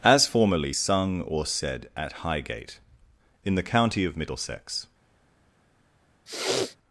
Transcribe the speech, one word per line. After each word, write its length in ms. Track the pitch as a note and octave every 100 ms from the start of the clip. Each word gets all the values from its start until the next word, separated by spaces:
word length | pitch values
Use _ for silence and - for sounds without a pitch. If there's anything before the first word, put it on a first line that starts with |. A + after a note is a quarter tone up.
As 220 | A2+ C#3
formerly 480 | - A#2 G#2 E2+ C#2+
sung 520 | C#2+ - G2 F#2+ F#2
or 220 | - D#2
said 440 | D2 - D2 B1+ - C2+
at 260 | D2 -
Highgate, 560 | F2 D#2 - A1+ - - _ - _ _ _ _
in 140 | G2+ F#2
the 80 |
county 400 | F2 A#2 A#2 G#2+
of 120 | F2+ D#2+
Middlesex. 720 | D2+ B1+ - - - - - _ _ _ _ _ _ _ _ _ _ _ _ _ - - - - - - _